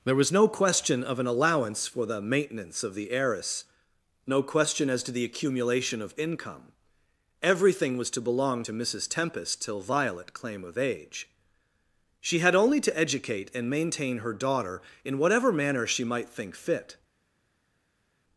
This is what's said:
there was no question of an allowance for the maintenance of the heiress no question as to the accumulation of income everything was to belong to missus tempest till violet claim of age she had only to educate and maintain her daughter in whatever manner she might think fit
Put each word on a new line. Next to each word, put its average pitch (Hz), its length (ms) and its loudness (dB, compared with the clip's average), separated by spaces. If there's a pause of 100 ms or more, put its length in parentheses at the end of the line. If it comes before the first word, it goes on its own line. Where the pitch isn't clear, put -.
there 131 120 2
was 139 160 4
no 202 160 8
question 175 560 2
of 127 160 -4
an 127 80 0
allowance 123 580 2
for 120 220 -4
the 107 140 -4
maintenance 113 640 -4
of 98 120 -6
the 104 160 -6
heiress 123 540 -2 (600)
no 135 160 2
question 151 480 0
as 127 140 -2
to 135 80 -8
the 120 120 -2
accumulation 123 760 -2
of 101 160 -10
income 131 540 -8 (720)
everything 175 540 4
was 120 140 -4
to 127 100 -4
belong 120 420 0
to 113 120 -8
missus 113 360 -4
tempest 165 520 -4
till 104 200 -6
violet 104 520 -2
claim 104 300 -10
of 87 160 -8
age 104 500 -4 (920)
she 170 180 0
had 175 160 6
only 247 260 6
to - 160 0
educate 131 560 -2
and 120 160 -4
maintain 143 500 -2
her 113 140 -6
daughter 110 500 -2 (220)
in 135 140 -4
whatever 226 320 4
manner 143 360 0
she - 180 -2
might 120 240 -2
think 101 260 -10
fit - 440 -4 (1400)